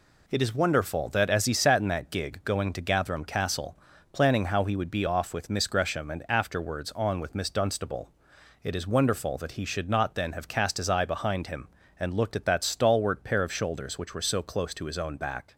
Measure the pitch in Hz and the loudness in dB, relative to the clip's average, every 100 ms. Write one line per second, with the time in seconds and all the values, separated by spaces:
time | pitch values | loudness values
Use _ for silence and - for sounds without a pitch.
0 | _ _ _ 135 123 117 175 143 95 85 | _ _ _ -2 0 2 4 4 2 -4
1 | 71 101 101 107 123 117 143 120 101 85 | 0 2 4 4 4 4 6 6 4 0
2 | 64 95 73 - - 101 98 92 87 95 | -2 -4 -4 -6 -2 0 0 -2 2 2
3 | 92 85 76 101 95 - - - - - | 2 -4 -2 -2 0 -2 -6 -14 -20 -20
4 | _ - 139 123 87 101 98 98 90 104 | _ 2 4 4 2 2 2 0 -2 0
5 | 90 90 90 85 - 104 - 98 90 80 | 2 0 0 -6 -2 -2 0 0 0 -4
6 | 76 80 - 117 - 87 82 76 73 - | -6 -8 0 0 0 -6 -6 -8 -8 -2
7 | 107 92 78 101 92 - 98 - 80 62 | 0 0 -4 -4 -2 0 0 -2 -6 -8
8 | - _ _ - - _ - 90 90 120 | -10 _ _ -20 -20 _ -6 -6 0 4
9 | 135 104 78 71 82 - 98 - 90 110 | 4 2 -2 -4 -8 -6 -4 -4 0 2
10 | 110 - 85 82 - - 101 - 90 90 | 2 0 -4 -4 -4 -2 0 0 0 2
11 | 85 85 107 95 87 76 - - _ _ | 2 0 0 -2 -4 -8 -10 -20 _ _
12 | 90 95 110 98 - 87 - - 117 113 | -2 0 0 0 2 2 0 2 4 6
13 | 104 92 - 107 90 - 92 78 67 - | 2 -2 0 0 0 -2 -4 -4 -8 -8
14 | 87 82 - 98 85 101 85 - 78 85 | -8 -6 -2 -2 -2 -4 -4 -6 -6 -4
15 | 80 71 71 64 - | -6 -4 -6 -6 -10